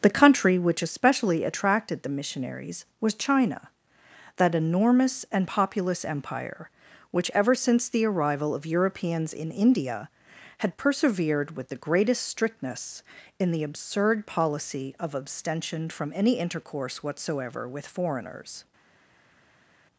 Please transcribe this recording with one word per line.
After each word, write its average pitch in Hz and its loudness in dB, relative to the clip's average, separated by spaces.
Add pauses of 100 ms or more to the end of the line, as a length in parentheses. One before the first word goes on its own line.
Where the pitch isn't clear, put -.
The 208 6
country 208 6
which 170 2
especially 185 2
attracted 196 -2
the 143 -6
missionaries 131 -8 (140)
was 220 0
China, 262 0 (680)
that 175 4
enormous 220 2
and 190 0
populous 185 -2
empire, 139 -8 (400)
which - -2
ever 202 4
since 240 2
the 220 0
arrival 151 0
of 147 -6
Europeans 170 0
in 160 -8
India, 147 2 (500)
had - -2
persevered 160 0
with 127 -10
the 131 -10
greatest 202 0
strictness - -6 (360)
in 180 2
the 160 -2
absurd 208 -2
policy 147 -2
of 151 -6
abstention 160 -6
from 151 -6
any 208 2
intercourse 151 -6
whatsoever 131 -6
with 139 -12
foreigners. 139 -6 (1300)